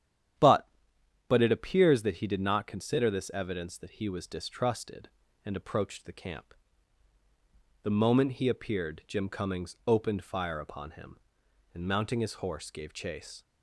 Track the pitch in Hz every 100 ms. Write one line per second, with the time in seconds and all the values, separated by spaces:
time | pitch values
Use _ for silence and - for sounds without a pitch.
0 | _ _ _ _ 147 113 - _ _ _
1 | _ _ _ 120 117 110 - 185 180 131
2 | 107 92 104 95 98 104 - 101 - -
3 | 117 98 - 98 92 90 90 - 92 -
4 | 104 90 - 87 - - 123 110 - -
5 | - _ _ _ 104 95 - 110 98 -
6 | - - 95 78 _ _ _ _ _ _
7 | _ _ _ _ _ _ _ _ 104 104
8 | 113 123 139 127 131 113 - 101 80 78
9 | _ 104 98 - 98 92 87 - - 113
10 | 110 101 - 95 87 78 - 71 73 -
11 | - - _ _ _ _ _ 87 90 98
12 | 107 120 110 - 95 76 - - 76 -
13 | 95 78 - - _ _